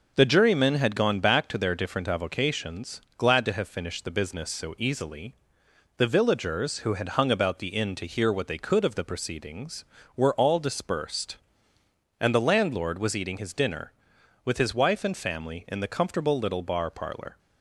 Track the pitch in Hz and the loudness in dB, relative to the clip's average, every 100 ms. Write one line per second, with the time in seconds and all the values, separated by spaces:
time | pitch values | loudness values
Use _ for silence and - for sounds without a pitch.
0 | _ - 135 170 226 165 131 143 123 101 | _ 4 6 8 6 6 4 4 0 2
1 | 107 101 101 131 - 107 95 87 90 98 | 2 4 4 4 2 -2 0 0 -2 -2
2 | 90 85 85 - 143 - 82 85 - - | -2 -2 -2 -2 -2 -2 -8 -10 -10 -14
3 | _ - 120 127 113 104 98 - 90 - | _ 0 4 4 2 -4 -6 -6 -6 -6
4 | - 87 95 90 78 - 80 - 120 143 | -4 -2 -2 -4 -6 -6 -8 -4 -4 -2
5 | 80 73 104 - _ _ _ _ _ _ | -6 -8 -14 -16 _ _ _ _ _ _
6 | 123 180 233 165 90 82 143 - 117 98 | 4 4 4 2 -2 -2 -4 -2 -2 -2
7 | 90 - 135 104 95 90 92 104 104 92 | 0 0 2 2 2 0 -6 -4 -4 -4
8 | 87 - 113 95 90 80 - 208 190 - | -6 0 2 2 -4 -6 0 0 2 -4
9 | 87 87 - 80 78 82 151 - - - | -6 -6 -6 -8 -10 -12 -12 -14 -18 -20
10 | - - 135 - 135 170 147 - - 82 | -16 2 2 6 4 4 -2 -6 -4 -4
11 | 76 - - - _ _ _ _ _ _ | -4 -8 -8 -14 _ _ _ _ _ _
12 | _ _ 117 117 123 208 196 104 82 85 | _ _ 2 4 4 2 2 0 -2 0
13 | 107 107 92 95 98 - 135 78 - _ | -2 -2 -4 -6 -8 -2 -2 -2 -10 _
14 | _ _ _ _ - 123 123 113 147 214 | _ _ _ _ -4 0 0 2 2 2
15 | - 92 95 80 80 82 - 104 101 - | -2 -4 -4 -4 -8 -10 -8 -6 -4 0
16 | 180 - 147 143 104 90 90 87 82 - | 0 0 0 0 0 -2 -2 -2 -2 -4
17 | 78 - - - _ _ | -8 -8 -12 -16 _ _